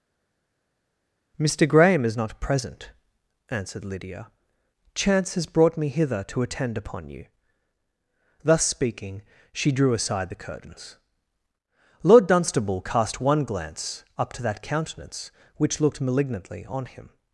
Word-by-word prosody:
"Mister 155 Hz, +2 st, +3 dB
Graham 160 Hz, -2 st, +6 dB
is 115 Hz, 0 st, -2 dB
not 110 Hz, -2 st, -6 dB
present," 140 Hz, -3 st, -4 dB, 0.6 s
answered 100 Hz, +2 st, -7 dB
Lydia: 95 Hz, -2 st, -11 dB, 0.6 s
"chance 195 Hz, -1 st, +1 dB
has 175 Hz, -5 st, -3 dB
brought 165 Hz, 0 st, +4 dB
me 155 Hz, -2 st, -2 dB
hither 140 Hz, -7 st, -1 dB
to 125 Hz, +6 st, -5 dB
attend 120 Hz, -2 st, -4 dB
upon 90 Hz, -8 st, -12 dB
you." 70 Hz, -, -16 dB, 1.2 s
Thus 160 Hz, +1 st, +5 dB
speaking, 100 Hz, -5 st, -3 dB, 0.3 s
she 150 Hz, -, +1 dB
drew 135 Hz, -2 st, +3 dB
aside 115 Hz, -, -2 dB
the -, -, -11 dB
curtains. -, -, -15 dB, 1.0 s
Lord 215 Hz, +3 st, +9 dB
Dunstable 170 Hz, -, +1 dB
cast 115 Hz, +2 st, -2 dB
one 145 Hz, +2 st, +2 dB
glance 90 Hz, -, -7 dB
up -, -, -4 dB
to -, -, -11 dB
that 105 Hz, 0 st, -4 dB
countenance 155 Hz, +2 st, -6 dB, 0.3 s
which 150 Hz, 0 st, 0 dB
looked 150 Hz, -1 st, 0 dB
malignantly 125 Hz, -6 st, -3 dB
on 130 Hz, -2 st, -7 dB
him. -, -, -21 dB
130 Hz, 130 wpm, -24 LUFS, 105-155 Hz, 1.2 s, Lord